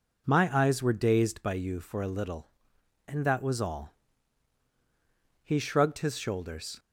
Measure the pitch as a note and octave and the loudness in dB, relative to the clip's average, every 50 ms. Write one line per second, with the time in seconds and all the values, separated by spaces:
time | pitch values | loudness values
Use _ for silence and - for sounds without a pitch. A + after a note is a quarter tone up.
0 | _ _ _ _ _ C3 C3+ E3 F#3 D#3 C3 C3+ C3+ C#3 C3+ B2+ C3 B2 A2+ G#2 | _ _ _ _ _ 2 4 4 4 4 4 2 4 4 2 2 2 0 2 4
1 | - A2+ A2+ A2+ A2+ G#2+ - - - G#2+ F#2+ F#2+ F#2 F#2+ F#2 F2 E2+ - - G#2 | 4 4 6 6 4 2 0 -6 -6 -6 -4 -4 -4 -4 -4 -6 -8 -6 -6 -4
2 | G2 F#2+ F#2+ G2+ G#2 F2+ E2+ - - _ _ _ _ _ _ _ _ _ _ _ | -4 -2 -2 -4 -4 -4 -6 -10 -12 _ _ _ _ _ _ _ _ _ _ _
3 | _ - C#3 D3 C#3+ C#3 C3 B2 C3 C3+ C3 A#2 A2 F2 D#2+ C#2+ C#2+ D2 _ _ | _ -8 -6 -2 0 0 0 0 0 -2 -2 -2 -2 -4 -4 -8 -10 -14 _ _
4 | _ _ _ _ _ _ _ _ _ _ _ _ _ _ _ _ _ _ _ _ | _ _ _ _ _ _ _ _ _ _ _ _ _ _ _ _ _ _ _ _
5 | _ _ _ _ _ _ _ _ _ - D3+ D3 - - - D3 D3 D3+ D3 - | _ _ _ _ _ _ _ _ _ -2 -2 -2 -2 0 4 4 4 4 2 -4
6 | - D3+ - - - A#2+ G2+ F#2 F2 E2+ D#2+ D#2+ - - - - _ _ | -6 -4 -4 -4 -6 -4 -4 -4 -6 -8 -10 -10 -10 -12 -14 -14 _ _